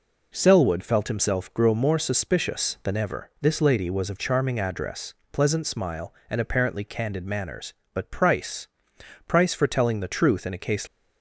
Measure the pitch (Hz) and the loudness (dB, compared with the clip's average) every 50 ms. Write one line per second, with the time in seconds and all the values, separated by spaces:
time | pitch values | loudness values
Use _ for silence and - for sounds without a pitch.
0 | _ _ _ _ _ _ - - - 185 196 180 139 101 85 87 - - 117 107 | _ _ _ _ _ _ -10 2 6 6 8 8 8 6 2 0 0 0 0 0
1 | 104 - 110 101 - 104 98 92 90 - _ - 117 113 110 110 127 147 160 156 | 0 0 -4 -2 0 0 0 -2 -4 -6 _ 2 4 4 4 4 2 2 2 0
2 | - - 127 - - _ 180 170 - - - - - - - _ _ 98 95 107 | 0 -2 -2 -2 0 _ 0 0 0 -4 -4 -4 -6 -6 -6 _ _ -4 -2 -2
3 | 107 95 - 60 - _ _ _ - 151 156 - 156 147 131 104 92 85 92 98 | -4 -4 -6 -10 -10 _ _ _ 0 0 2 4 2 2 2 2 0 -2 -2 -2
4 | 92 98 98 - - - 127 131 135 131 127 113 98 95 90 - 76 - - - | -4 -4 -6 -8 -4 -2 0 0 0 -2 -2 -2 -2 -4 -4 -4 -6 -6 -8 -10
5 | - - - _ _ _ - - 143 147 156 160 151 - - 113 95 87 80 80 | -14 -14 -16 _ _ _ 0 0 2 2 2 -2 -4 -6 -6 -4 -6 -4 -6 -6
6 | 82 - _ _ _ _ 117 120 113 _ - 131 123 123 - 101 104 _ - - | -10 -12 _ _ _ _ -4 -4 -4 _ 0 0 0 0 -2 -6 -8 _ -6 -6
7 | 117 107 95 95 87 98 104 104 95 82 62 55 - - _ _ _ _ _ 95 | -6 -4 -4 -6 -6 -6 -6 -6 -6 -8 -10 -12 -14 -16 _ _ _ _ _ -8
8 | - _ - - 185 180 135 - - - - - - _ _ _ _ _ _ _ | -6 _ -2 0 2 2 2 0 -2 -10 -12 -14 -14 _ _ _ _ _ _ _
9 | - - - - _ - - 170 180 175 - - 151 135 - 135 123 120 113 104 | -20 -20 -20 -20 _ 0 2 2 2 2 2 0 0 0 2 2 2 2 0 -2
10 | 95 - - - 170 147 104 90 - 92 95 - - - 107 101 - - _ _ | -4 -6 -2 2 4 4 4 2 -2 -6 -8 -6 -4 -2 -2 -2 -4 -10 _ _
11 | _ _ _ _ | _ _ _ _